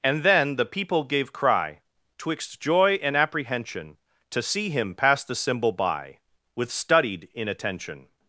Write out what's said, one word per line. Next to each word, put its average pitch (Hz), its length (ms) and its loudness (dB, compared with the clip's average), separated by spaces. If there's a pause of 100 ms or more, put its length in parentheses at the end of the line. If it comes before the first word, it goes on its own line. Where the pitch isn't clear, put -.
And 143 200 0
then 151 320 4
the 123 100 0
people 180 380 -2
gave 135 300 -2
cry, 87 480 0 (360)
'Twixt - 420 -8
joy 185 440 2
and 143 120 -2
apprehension, 120 840 -2 (340)
To 123 100 0
see 208 300 -4
him 110 240 -2
pass 135 280 4
the 127 120 -6
symbol 120 380 0
by 78 440 -4 (380)
With 123 180 -4
studied 117 640 2
inattention! 95 720 -6 (200)